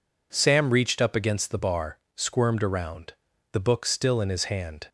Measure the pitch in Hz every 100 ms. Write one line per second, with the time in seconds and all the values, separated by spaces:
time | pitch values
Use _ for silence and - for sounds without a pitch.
0 | _ _ _ - - 143 143 120 123 -
1 | 139 113 104 104 - 104 101 87 80 -
2 | _ - - - 117 113 104 92 82 80
3 | 80 _ _ _ _ 107 98 120 - -
4 | 131 120 98 92 - 98 85 76 -